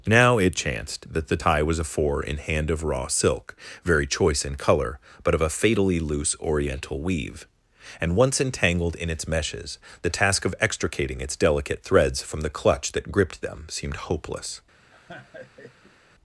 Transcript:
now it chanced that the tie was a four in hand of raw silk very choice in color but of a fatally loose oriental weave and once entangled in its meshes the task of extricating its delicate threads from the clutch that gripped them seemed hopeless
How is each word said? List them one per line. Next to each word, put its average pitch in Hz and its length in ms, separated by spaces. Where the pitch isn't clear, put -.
now 120 320
it 90 160
chanced - 580
that 80 140
the - 100
tie 80 260
was 80 160
a 82 60
four 71 400
in 71 140
hand 78 320
of 80 140
raw 67 240
silk - 460
very 76 240
choice 78 380
in 71 100
color 67 420
but 85 100
of 78 80
a 80 80
fatally 98 500
loose 76 400
oriental 71 600
weave 78 440
and 85 160
once 131 240
entangled 87 560
in 85 140
its 80 180
meshes - 500
the 90 80
task - 360
of 98 160
extricating 69 580
its - 160
delicate 73 480
threads 73 380
from - 180
the 78 160
clutch - 380
that - 180
gripped - 300
them 76 260
seemed 71 300
hopeless - 640